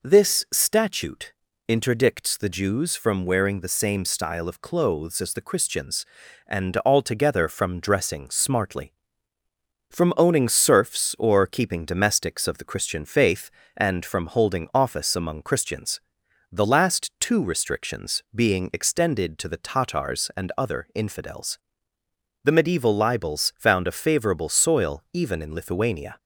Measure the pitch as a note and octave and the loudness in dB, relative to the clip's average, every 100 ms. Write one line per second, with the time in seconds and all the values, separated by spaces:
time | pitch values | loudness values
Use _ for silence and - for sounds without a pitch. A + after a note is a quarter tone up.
0 | C3 G3+ G3 - - - - A3 A3 - | 8 6 6 0 -2 -2 2 2 0 -4
1 | D2+ - - _ _ _ - A2+ B2+ A2+ | -6 -10 -18 _ _ _ -2 0 2 2
2 | B2+ - - - G2+ F2 G2 A2 E3+ - | 2 2 -6 -4 -4 -2 -2 -2 -4 -2
3 | A2+ G2 F2+ F#2 G2 G2 F2+ - G#2+ G2+ | -2 0 0 0 0 -2 -6 -4 -2 -2
4 | F#2 - D#2+ E2+ E2+ - - F3 C3 D#2 | -2 -4 -4 -4 -6 -8 -6 -2 0 0
5 | E2 - F#2 - - F#3 - E2+ C#2 - | -4 -6 -6 -8 -6 -4 -2 -4 -6 -8
6 | - - - - _ G2 F#2 F#2 B2+ C#3 | -8 -20 -20 -20 _ -4 -2 0 4 4
7 | - A2 D3 G#2 E2 - F#2+ F2 G2+ G2 | 2 0 2 2 -2 0 -2 -2 0 0
8 | - D2+ C2 - - B2 G2+ - C#2 _ | 0 -8 -6 -4 0 0 -2 -8 -12 _
9 | _ _ _ _ _ _ _ _ _ - | _ _ _ _ _ _ _ _ _ 2
10 | F3 - E3+ D#3+ A#2+ - - A2 A2 - | 2 6 4 6 4 2 6 6 6 -4
11 | - - A2 G2+ F#2+ - A#2 F2 E2 F2 | -4 0 4 4 4 0 -2 -4 -4 0
12 | G#2 - E2+ - - D#2+ - F#2+ - D#2+ | 2 2 -4 -4 -6 -6 -8 -6 -6 -6
13 | D2+ - A2+ F2+ - _ _ - G2 F2+ | -2 4 4 2 -8 _ _ -6 -4 -4
14 | - G2 E2 A#2 G#2+ F2+ D#2+ C3+ C3+ D#2 | -4 -6 -2 0 2 0 -2 0 0 -2
15 | - F2+ E2 D#2 - - - C#2+ - - | -4 -4 -4 -8 -4 -4 -2 -8 -8 -10
16 | _ _ _ _ _ F#2 G#2 C#3 F#3 - | _ _ _ _ _ -2 4 4 4 0
17 | - _ - A#3 G#2+ D#2+ - - - G1+ | -6 _ -2 0 0 -4 -4 -6 -6 -10
18 | G1+ - _ G2+ A2+ F#2+ F2+ G#2 - - | -6 -6 _ 0 2 2 -2 -4 -4 0
19 | E3+ A2+ F2 D#2 F#2+ E2 - C3+ B2+ D2 | 0 0 -2 -4 -10 -8 -4 -4 -2 -4
20 | C#2 B1 - - F#2 - B2+ C2 - - | -4 -4 -6 -6 -6 -4 -4 -4 -6 -6
21 | G#2+ - - B1 - - _ _ _ _ | -6 -6 -12 -10 -10 -10 _ _ _ _
22 | _ _ _ _ C3+ D#3+ D#3 F3 B2 G#2 | _ _ _ _ 4 4 4 2 2 4
23 | G#2+ A#2+ E2 D2+ - _ A2+ F#2 F2 - | 2 0 -4 -2 -4 _ 2 4 0 -2
24 | D#3+ D#3 A2 E2 D#2 - - D3+ E2 C#2+ | 0 0 0 -2 0 2 2 2 2 -4
25 | _ F3 D3+ E2+ D2+ D#2+ - F2+ A#2 E2+ | _ -6 -2 -4 -4 -8 -4 0 0 -2
26 | C#2+ - | -8 -14